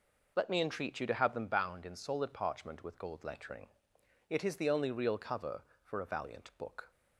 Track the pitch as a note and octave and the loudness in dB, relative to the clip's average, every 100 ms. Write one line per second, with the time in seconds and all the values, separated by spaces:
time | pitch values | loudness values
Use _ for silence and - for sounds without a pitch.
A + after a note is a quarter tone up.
0 | _ _ _ - - F3+ D#3+ - C#3+ - | _ _ _ -2 2 2 2 0 -4 -2
1 | B2 A#2 B2+ B2 G#2 G2+ F#2 F2+ F2+ F2+ | 0 4 4 4 0 0 0 -6 -8 -8
2 | - C#3+ C3+ - F#2 - E2 D#2 E2+ - | -4 -2 -2 0 -2 -2 -8 -8 -8 -6
3 | F2 D#2 D#2 C#2+ - A#1+ G1+ _ _ _ | -8 -6 -8 -8 -10 -10 -12 _ _ _
4 | _ _ _ D#3+ G3 E3 D3 D3+ C#3 A#2+ | _ _ _ 0 0 2 4 4 4 4
5 | A#2+ G#2+ - A#2 D2+ G#1+ - _ - G#2 | 4 2 0 -2 -2 -6 -10 _ -6 -4
6 | F2 E2 - A1+ - _ - - - _ | -2 -2 -4 -10 -16 _ -8 -8 -16 _
7 | _ | _